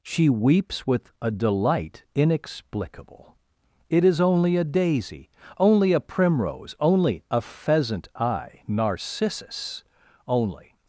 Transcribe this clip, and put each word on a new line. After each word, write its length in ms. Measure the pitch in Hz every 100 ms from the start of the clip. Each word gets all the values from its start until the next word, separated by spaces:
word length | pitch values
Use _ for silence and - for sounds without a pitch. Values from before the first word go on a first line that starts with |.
She 260 | - - 156
weeps 580 | 113 120 180 - - -
with 240 | 123 _ _
a 100 | 117
delight 720 | 101 110 98 113 165 78 - _
inexplicable. 1200 | 135 151 160 - - _ 104 87 - - - - _ _ _ _ _ _
It 160 | 165
is 160 | 180 160
only 340 | 180 180 175
a 80 | 175
daisy! 680 | 160 180 180 139 98 78 - _ - -
only 360 | 202 214 190
a 60 | 165
primrose! 760 | - - 180 151 87 67 - -
only 440 | 151 190 170 85 _
a 120 | 120
pheasant 680 | - - - 156 120 101 -
eye 460 | - 120 104 - -
narcissus! 1160 | - 104 110 90 - - 214 - - - - - _ _ _ _
only 500 | - 123 110 - - _